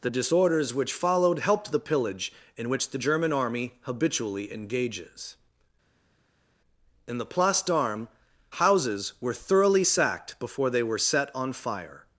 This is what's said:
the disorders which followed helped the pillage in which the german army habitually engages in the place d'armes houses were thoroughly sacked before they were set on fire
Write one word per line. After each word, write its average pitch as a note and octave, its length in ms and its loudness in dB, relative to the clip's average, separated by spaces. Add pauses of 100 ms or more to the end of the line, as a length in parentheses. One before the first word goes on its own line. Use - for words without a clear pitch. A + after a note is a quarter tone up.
the B2+ 80 -2
disorders D3+ 640 2
which C3+ 180 -2
followed F3+ 480 2
helped G#3+ 320 0
the D3 80 2
pillage G#2+ 540 -2 (240)
in A#2 120 -6
which C3 220 -2
the C#3 80 -6
german D#3 340 0
army A#2+ 500 -2
habitually A2+ 680 -2
engages G#2+ 840 -6 (1700)
in A#2+ 100 -6
the A#2 80 -4
place F#3+ 360 2
d'armes A#2 460 0 (480)
houses C#3+ 640 2
were B2 140 -2
thoroughly G3 500 4
sacked C#3 580 0
before B2+ 300 -2
they A#2+ 120 2
were A2+ 160 0
set C#3+ 360 0
on C3 180 -4
fire F2+ 540 -8 (140)